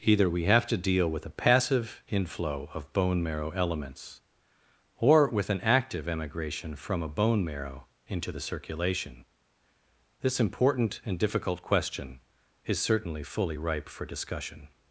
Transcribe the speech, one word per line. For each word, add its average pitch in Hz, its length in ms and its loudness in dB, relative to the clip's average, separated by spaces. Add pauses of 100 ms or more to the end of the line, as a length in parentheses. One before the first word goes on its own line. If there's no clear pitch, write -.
Either 101 240 6
we 87 180 0
have 110 200 6
to 110 120 0
deal 92 300 2
with 80 200 -4
a - 20 -8
passive 123 800 2
inflow 80 640 -2
of 78 180 -8
bone 92 300 2
marrow 78 300 -2
elements, 82 720 -4 (760)
or 143 320 6
with 107 220 0
an 95 100 0
active 113 480 0
emigration 78 680 -4
from 87 280 -4
a 80 60 -4
bone 104 360 2
marrow 69 420 -6 (220)
into 87 240 -4
the 80 100 -8
circulation. 80 840 -4 (960)
This 131 180 0
important 127 640 2
and 92 140 -2
difficult 95 460 -2
question 69 560 -2 (440)
is 101 160 -2
certainly 85 440 -2
fully 82 340 -4
ripe 78 320 -4
for - 160 -10
discussion. 80 640 -8 (220)